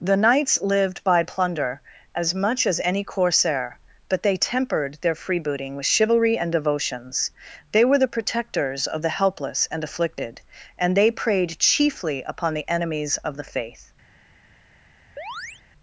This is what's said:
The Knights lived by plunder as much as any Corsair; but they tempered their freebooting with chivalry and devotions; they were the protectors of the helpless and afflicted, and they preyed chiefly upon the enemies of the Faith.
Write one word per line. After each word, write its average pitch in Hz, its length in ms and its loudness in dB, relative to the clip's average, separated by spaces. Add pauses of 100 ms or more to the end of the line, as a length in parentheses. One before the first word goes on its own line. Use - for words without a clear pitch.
The 196 140 4
Knights 247 460 4
lived 196 400 0
by 175 200 4
plunder 160 580 -2 (340)
as 170 180 -2
much 202 320 0
as 190 140 0
any 190 240 0
Corsair; 160 800 0 (260)
but 185 160 0
they 196 140 2
tempered 175 640 -2
their 170 120 2
freebooting 147 640 -4
with 139 100 -6
chivalry 226 520 4
and 170 160 -2
devotions; 143 800 -2 (420)
they 220 100 6
were 262 160 6
the 254 80 4
protectors 175 800 -4
of 156 140 -4
the 160 100 0
helpless 151 580 0
and 160 140 -4
afflicted, 143 560 -4 (380)
and 180 180 2
they 214 160 6
preyed 190 480 0
chiefly 175 640 0
upon 160 300 -2
the 151 160 -6
enemies 160 480 -2
of 147 180 -6
the 143 80 -10
Faith. - 480 -8 (1900)